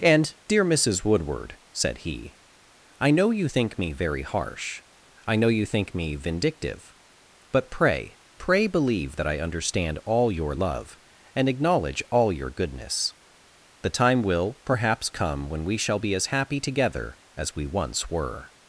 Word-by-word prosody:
'And, 155 Hz, -2 st, +7 dB
dear 210 Hz, -1 st, +5 dB
Missus 140 Hz, -, +3 dB
Woodward,' 85 Hz, -9 st, 0 dB
said -, -, 0 dB
he, -, -, -9 dB, 0.6 s
'I 140 Hz, +3 st, +5 dB
know 190 Hz, +9 st, +6 dB
you 200 Hz, -8 st, 0 dB
think 125 Hz, -6 st, 0 dB
me 90 Hz, -5 st, -2 dB
very 75 Hz, -2 st, -3 dB
harsh, -, -, -5 dB, 0.5 s
I 110 Hz, -, +2 dB
know 115 Hz, +1 st, +5 dB
you 110 Hz, -2 st, +3 dB
think 100 Hz, -4 st, -2 dB
me 80 Hz, -4 st, -4 dB
vindictive 85 Hz, -, -4 dB, 0.6 s
but -, -, +2 dB
pray, -, -, +1 dB, 0.2 s
pray 195 Hz, +4 st, +4 dB
believe 120 Hz, -, 0 dB
that -, -, -2 dB
I 75 Hz, 0 st, -1 dB
understand 85 Hz, 0 st, -2 dB
all 115 Hz, +2 st, +3 dB
your 80 Hz, -6 st, -3 dB
love, -, -, -4 dB, 0.3 s
and 135 Hz, 0 st, +2 dB
acknowledge 160 Hz, +6 st, +1 dB
all 120 Hz, -4 st, +5 dB
your 70 Hz, -6 st, -6 dB
goodness. 65 Hz, +1 st, -2 dB, 0.7 s
The -, -, -1 dB
time 125 Hz, -1 st, +4 dB
will, 90 Hz, +4 st, +1 dB
perhaps, 115 Hz, -4 st, +1 dB
come 70 Hz, -7 st, -3 dB
when 80 Hz, +1 st, -6 dB
we 105 Hz, +4 st, -1 dB
shall 105 Hz, -1 st, +1 dB
be 105 Hz, -3 st, -1 dB
as 95 Hz, -, +2 dB
happy 135 Hz, +1 st, 0 dB
together 135 Hz, -3 st, -1 dB, 0.2 s
as -, -, -4 dB
we 75 Hz, -2 st, -5 dB
once 70 Hz, -, -2 dB
were.' -, -, -6 dB
110 Hz, 160 wpm, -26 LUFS, 85-135 Hz, 0.7 s, And